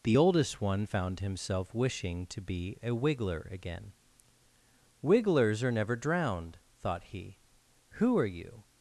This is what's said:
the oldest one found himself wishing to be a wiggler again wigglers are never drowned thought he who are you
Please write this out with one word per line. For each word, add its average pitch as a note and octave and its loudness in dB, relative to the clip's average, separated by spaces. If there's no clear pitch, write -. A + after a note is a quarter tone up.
the A2+ 4
oldest E3 4
one G2+ 0
found F#2 -2
himself F#2+ -4
wishing A2+ -2
to - -10
be F#2 -6
a A#2 -4
wiggler A#2 -2
again F#2+ -10
wigglers C#3 4
are C3 0
never A2 0
drowned A#2 -4
thought F2 -4
he G2 -14
who A#3+ 2
are B2 2
you F#2+ -10